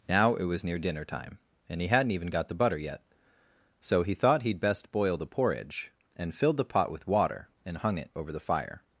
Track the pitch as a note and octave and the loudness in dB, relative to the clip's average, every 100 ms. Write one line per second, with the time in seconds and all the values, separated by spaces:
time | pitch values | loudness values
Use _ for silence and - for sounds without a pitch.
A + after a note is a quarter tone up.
0 | - F#2+ A2+ A#2 F2+ F2 F2+ F2 F2 D#2 | 2 4 4 4 0 -2 -2 -2 -2 -4
1 | D2+ C#2 - - _ _ - E2+ F2+ B2 | -6 -8 -10 -16 _ _ -8 -4 4 4
2 | C3 F#2 E2+ E2 - E2+ F2 D#2 D2 C2+ | 4 -2 -2 -2 -4 2 2 2 -6 -8
3 | _ _ _ _ _ _ _ _ - F#2 | _ _ _ _ _ _ _ _ 0 2
4 | F2 F#2+ B2 D3+ A#2 F2+ G#2 G2+ - G#2+ | 2 2 2 4 0 0 0 -2 -2 0
5 | G2 E2 D#2 - B2 B1 - - - _ | 0 0 -4 0 0 0 -6 -10 -12 _
6 | _ - E2+ - D3 C#3+ - G2+ F2+ D#2 | _ -8 -6 0 0 0 0 0 0 -4
7 | - G#2 E2 - - _ F#2 D#2+ G#2+ F2+ | 0 2 2 -2 -12 _ -10 -4 -2 -2
8 | C2 - D#2 D2+ - D#2+ A1+ - _ _ | -6 -10 -8 -8 -2 -2 -2 -14 _ _